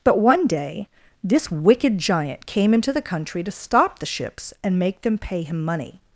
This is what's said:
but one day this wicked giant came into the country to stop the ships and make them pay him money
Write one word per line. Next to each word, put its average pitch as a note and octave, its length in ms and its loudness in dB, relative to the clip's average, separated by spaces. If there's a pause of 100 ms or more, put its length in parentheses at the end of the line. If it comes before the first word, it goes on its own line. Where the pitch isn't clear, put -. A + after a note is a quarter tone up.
but - 160 4
one C4+ 280 4
day D#3 400 -4 (360)
this G#3+ 280 0
wicked G3 480 2
giant D#3 460 -2
came G#3 280 2
into A3+ 180 2
the C#4 120 -2
country E3+ 400 -6
to G3 80 -6
stop - 480 0
the D3+ 60 -8
ships - 480 -10 (100)
and F#3 160 0
make F#3 240 -2
them A3 140 0
pay F3+ 260 -6
him D#3+ 200 -4
money D#3+ 380 -6 (140)